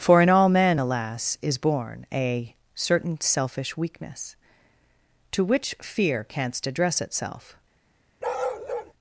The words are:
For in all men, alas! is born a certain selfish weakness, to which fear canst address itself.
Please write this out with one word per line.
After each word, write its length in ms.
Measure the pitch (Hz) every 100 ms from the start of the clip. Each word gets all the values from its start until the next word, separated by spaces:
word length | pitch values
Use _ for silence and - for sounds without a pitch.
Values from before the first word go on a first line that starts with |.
For 180 | - 175
in 100 | 175
all 200 | 190 190
men, 300 | 185 185 160
alas! 580 | 127 123 110 113 - -
is 160 | 151 131
born 480 | 156 143 113 113 -
a 440 | 135 127 120 117 _ _
certain 460 | - - 175 - 160
selfish 560 | - - 131 - 135 -
weakness, 580 | 165 - - 135 - _ _ _ _ _ _ _ _ _ _
to 120 | -
which 320 | 190 269 - -
fear 460 | - - 185 120
canst 420 | 107 - 123 - 135
address 360 | 135 175 -
itself. 580 | - - 104 - - - _ _ _ _ _ _ 494 508 508 427 508 466 - _